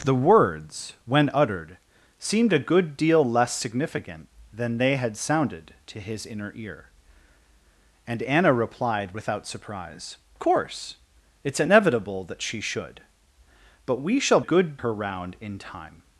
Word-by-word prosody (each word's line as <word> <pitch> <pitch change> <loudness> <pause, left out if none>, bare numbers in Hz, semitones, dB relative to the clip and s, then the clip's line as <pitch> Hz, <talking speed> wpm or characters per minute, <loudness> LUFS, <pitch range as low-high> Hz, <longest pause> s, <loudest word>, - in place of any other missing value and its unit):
The 135 -2 +2
words, 100 - +3
when 145 +3 +4
uttered, 95 - -1 0.4
seemed 225 +1 +2
a 155 - +5
good 160 +1 +1
deal 160 0 +5
less 120 -1 +1
significant 120 - -6 0.2
than 115 +1 -5
they 130 +2 +3
had 120 -5 -4
sounded 105 - -2
to 110 - -13
his 110 0 -9
inner 105 -3 -10
ear; 110 -5 -13 1.2
and 115 -1 -6
Anna 165 +7 +4
replied 115 -5 -2
without 110 0 -6
surprise: - - -12 0.2
"Course. - - -1 0.5
It's 140 +2 -3
inevitable 120 - +4
that - - -14
she - - -5
should. - - -7 0.8
But - - -2
we 215 - +1
shall - - +5
good 165 -4 +1
her 115 - -1
round 95 -4 -7
in 105 -3 -11
time." - - -16
120 Hz, 135 wpm, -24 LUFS, 105-150 Hz, 1.2 s, a